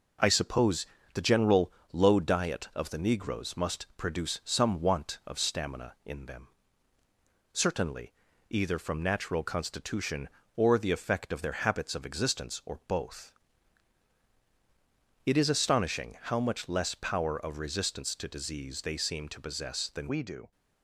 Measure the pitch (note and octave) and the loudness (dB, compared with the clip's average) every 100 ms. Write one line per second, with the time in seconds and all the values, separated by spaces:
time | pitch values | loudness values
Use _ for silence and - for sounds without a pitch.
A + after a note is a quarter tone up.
0 | _ - G#2 - - B2 A#2 E2+ - - | _ 4 4 4 2 4 4 2 -6 -16
1 | _ - F2+ A2+ G#2+ F#2+ F2 _ _ E2+ | _ -4 4 6 8 8 6 _ _ 6
2 | F#2+ G#2 D#2+ F2+ F2 C#2 - - D#2 D#2 | 8 8 4 0 0 -4 -6 -6 -6 -2
3 | G2 A2+ F2 A#1 - - F2 - - - | 0 0 -2 -6 -8 -2 -2 -2 -10 -6
4 | F2+ E2 D#2+ - - - A#2+ F2 F2 F2 | -4 -4 -4 -6 -4 2 2 4 4 2
5 | - - - - - - C#2+ C2 B1 - | 0 -12 -10 -4 -2 -2 -6 -8 -14 -16
6 | - C#2+ C2 B1+ C2 _ _ _ _ _ | -12 -12 -10 -14 -18 _ _ _ _ _
7 | _ _ _ _ _ - F3+ - E2+ B1+ | _ _ _ _ _ 0 0 0 -4 -4
8 | A#1+ _ _ _ _ G#2 F#2 E2 - D#2 | -12 _ _ _ _ -2 0 -2 -2 -2
9 | F2 G2+ - E2 D2+ F2 - - - G#2+ | 0 -2 -2 -2 -2 -4 -4 -8 -6 -6
10 | - D2 C#2 _ _ - A2+ A#2 G2 E2 | -4 -6 -8 _ _ 2 4 4 2 -2
11 | - G2 - D#2+ D#2 - G#2+ G2 - D#2 | 0 -2 -2 -6 -4 -2 -2 -2 -6 -8
12 | C#2 C#2 C3 - B1 - - D#2+ - F2+ | -8 -2 -2 -2 -6 -10 -10 -12 -2 -2
13 | - - - _ _ _ _ _ _ _ | -2 -12 -18 _ _ _ _ _ _ _
14 | _ _ _ _ _ _ _ _ _ _ | _ _ _ _ _ _ _ _ _ _
15 | _ _ - C3+ D3 C#3+ - C3 E2 - | _ _ 2 4 4 2 4 4 4 -4
16 | A#1+ - - A#2+ A#2+ - - F2 E2+ - | -8 -12 -2 0 0 -2 -2 -2 -2 -4
17 | - F#2+ D#2+ D2+ D#2+ D2 D2+ F2+ F#2 - | -4 0 0 -2 -6 -6 -4 -2 -2 -4
18 | C#2 - - D2 D2 D2 C2+ C2+ D#2+ D#2 | -8 -8 -8 -8 -8 -8 -8 -8 -6 -4
19 | - D#2+ D2+ - D#2 D2 C2 - - D#2+ | -4 -4 -8 -10 -10 -8 -6 -6 -6 -6
20 | C#2+ D3+ A2+ C#2 - _ _ _ | -4 -4 -6 -10 -14 _ _ _